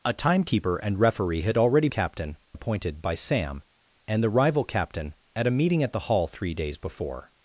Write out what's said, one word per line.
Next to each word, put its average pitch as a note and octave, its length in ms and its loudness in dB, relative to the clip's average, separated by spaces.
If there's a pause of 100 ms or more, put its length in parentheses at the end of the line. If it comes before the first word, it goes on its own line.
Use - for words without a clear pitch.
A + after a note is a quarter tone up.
A A#2+ 100 0
timekeeper D3 640 2
and G#2 220 -2
referee F#2 420 2
had A2 180 0
already C3 280 4
captain E2 520 -4 (140)
appointed F2 500 -4
by F2 140 -2
Sam D2 480 -2 (440)
and A2 140 2
the A2+ 80 2
rival C#3 340 4
captain, E2 520 -4 (200)
at A#2 120 0
a B2 40 2
meeting D#3+ 300 2
at B2+ 100 -2
the G#2+ 140 -4
Hall F#2 220 2
three F2 260 -4
days D#2 240 -4
before. C#2 540 -8 (120)